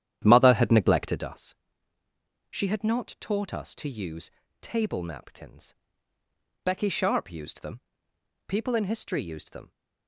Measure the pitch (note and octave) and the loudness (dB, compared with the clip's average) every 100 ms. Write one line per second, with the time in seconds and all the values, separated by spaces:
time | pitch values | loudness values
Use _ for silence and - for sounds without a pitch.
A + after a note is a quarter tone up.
0 | _ _ G#2+ A#2+ C3 G#2+ A#2 G#2+ G2 E2+ | _ _ 6 8 8 6 6 6 6 2
1 | - D#2 C#2+ - - - _ _ _ _ | 0 -4 -6 -10 -14 -14 _ _ _ _
2 | _ _ _ _ _ - G3 G#3+ G#3+ A#3 | _ _ _ _ _ -4 -2 0 0 0
3 | - - - G3+ G3+ D#2 D2 - C#3+ A2 | -4 -14 -4 -2 -2 -6 -6 -6 -6 -4
4 | F2+ D#2+ - _ _ _ - A3+ G#3+ G#2 | -6 -4 -8 _ _ _ -6 -2 -2 -2
5 | E2+ C#2 - - A#1+ B1+ - _ _ _ | -4 -8 -14 -18 -18 -10 -10 _ _ _
6 | _ _ _ _ _ _ - F#3 G#3 - | _ _ _ _ _ _ -4 -2 -2 0
7 | F#3+ B3+ - E2 D2 - D2+ A#2+ _ _ | 0 -2 -4 -10 -8 -8 -10 -10 _ _
8 | _ _ _ _ - G#3 B3+ A#3 F#3+ A3+ | _ _ _ _ -6 -4 -2 -2 -2 -4
9 | - E3+ F2 D#2 - - G#1+ _ _ _ | -2 -4 -4 -8 -10 -14 -16 _ _ _